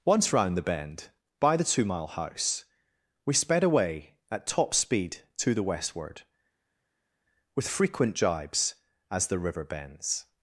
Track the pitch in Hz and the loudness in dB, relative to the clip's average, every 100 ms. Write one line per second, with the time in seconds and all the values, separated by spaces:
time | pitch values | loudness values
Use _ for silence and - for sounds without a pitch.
0 | - 214 - 127 95 90 90 80 73 78 | 4 4 4 4 2 0 -2 -4 -6 -12
1 | - _ _ _ 143 165 170 - 104 87 | -18 _ _ _ 2 4 2 0 0 -2
2 | 78 - 78 - - - - _ _ _ | -6 -6 -8 -4 -4 -4 -10 _ _ _
3 | _ _ - 143 - 170 180 147 90 78 | _ _ -2 0 2 2 6 4 2 -2
4 | - _ _ 107 - - 147 - - 110 | -12 _ _ -8 -2 0 2 0 2 0
5 | 87 - _ - - 110 98 85 - 85 | -2 -8 _ -2 0 0 0 -2 -6 -8
6 | 76 - - _ _ _ _ _ _ _ | -12 -14 -20 _ _ _ _ _ _ _
7 | _ _ _ _ _ - - - 190 - | _ _ _ _ _ -6 -4 0 0 2
8 | 120 90 98 80 73 - - - _ _ | 0 2 0 0 -4 -4 -4 -6 _ _
9 | _ 92 - 92 87 82 76 76 71 73 | _ -4 -2 -2 -2 -4 -8 -8 -10 -10
10 | - - - _ | -6 -6 -8 _